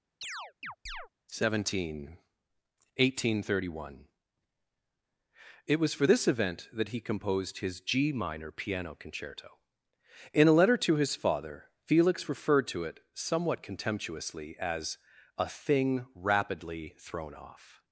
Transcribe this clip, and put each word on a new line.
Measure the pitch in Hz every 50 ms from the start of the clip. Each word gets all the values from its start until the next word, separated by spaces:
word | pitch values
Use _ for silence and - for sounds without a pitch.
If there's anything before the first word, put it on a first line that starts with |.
| _ _ _ _ - - - - - 659 _ _ - - - _ _ - - - 554 - _ _ _ _
Seventeen, | - - 117 110 107 110 101 - - 95 87 80 78 76 71 71 82 - _ _ _ _ _ _ _ _ _ _ _ _ _ _ _
eighteen | - 131 131 131 - - 117 110 107 101
thirty | - 101 95 92 90 78 78
one. | 73 71 69 69 73 _ _ _ _ _ _ _ _ _ _ _ _ _ _ _ _ _ _ _ _ _ _ _ _ _ _ - - - - - _
It | - 147
was | 160 160 147 -
for | - 143
this | 131 - 247 -
event | - 139 113 104 90 85 82 - -
that | - 110 113
he | 104 117 117
composed | _ - 107 98 - 101 95 95 95 90 -
his | - 101 95 90 87
G | _ - - 131 143 156 143
minor | 120 95 80 78 78 78 76
Piano | - - - 104 95 92 87 80 73
Concerto. | _ - 80 - - 78 71 - - - - - _ _ _ _ _ _ _ _ _ _ _ - - - -
In | - - 151
a | 160 156
letter | 165 175 220 247
to | - - - 160
his | 147 147 - -
father | - - 98 80 73 76 78 73 73 - _ _ _ _
Felix | - 151 165 170 185 175 - - -
referred | 139 - - - 147 139 123
to | - - 90 82
it, | 80 - - _ _
somewhat | _ - - - 165 165 175 165 127 -
contemptuously, | - - 101 - - 117 107 101 - - 82 76 - - - 80 76 76 78
as | - 95 87 82 80 78 - - _ _ _ _ - _ _ _
"a | - 92 -
thing | - - - - 143 135 135 135 131 127 123 - _
rapidly | 90 90 101 101 101 101 - 95 80 82 80 82 82 80 76 -
thrown | _ - - - 85 80 76 71
off". | 71 67 64 - - - - - _ _ _